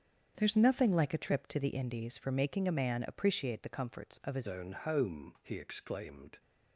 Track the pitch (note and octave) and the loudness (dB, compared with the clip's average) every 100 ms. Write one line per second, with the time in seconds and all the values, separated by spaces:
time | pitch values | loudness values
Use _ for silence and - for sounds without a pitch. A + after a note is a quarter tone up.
0 | _ _ _ - G#3+ G#3+ A#3+ C4 A#3+ F3 | _ _ _ 0 4 6 6 6 4 4
1 | D3 D#3 - C#3+ _ C#3+ C3+ C3 B2+ A#2 | 2 0 0 -2 _ -2 -2 -2 -4 -4
2 | A#2 - C3+ C3 C#3+ G3+ F#3 D#3 B2+ A#2+ | -4 -4 0 0 0 0 0 0 0 0
3 | - - G3+ - C3 A2+ A2+ - B2 - | -4 2 2 2 -2 -4 -6 -4 -4 -6
4 | - - - C3 G#2+ F#2 F2+ F#2+ D#3 D#3 | -10 -8 -4 -4 -4 -4 -6 -6 0 2
5 | A2 D2+ D#2 - - G2 D2 - - G2 | 2 -2 -10 -16 -8 -8 -8 -12 -6 -6
6 | E2 C#2 C#2+ - _ _ _ | -6 -12 -16 -20 _ _ _